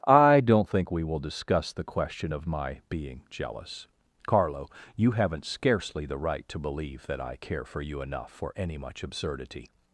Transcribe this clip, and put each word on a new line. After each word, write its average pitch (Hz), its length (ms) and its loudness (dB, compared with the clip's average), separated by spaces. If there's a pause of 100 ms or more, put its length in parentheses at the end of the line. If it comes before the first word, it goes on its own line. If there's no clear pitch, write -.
"I 143 340 8
don't 113 260 6
think 92 240 0
we 85 120 0
will 80 160 -2
discuss 76 540 -2
the - 100 -8
question 80 500 -4
of 78 160 -6
my 71 400 -4
being 67 420 -8
jealous, - 580 -10 (380)
Carlo, 76 420 2 (280)
you 117 160 4
haven't 90 320 0
scarcely 95 640 0
the 69 120 -6
right 73 300 -4
to 85 120 -8
believe 73 480 -6
that 69 120 -4
I 64 160 -8
care 69 280 -6
for 73 180 -8
you 71 200 -6
enough 67 300 -8
for - 240 -10
any 85 220 -4
much 65 260 -10
absurdity. - 680 -8 (240)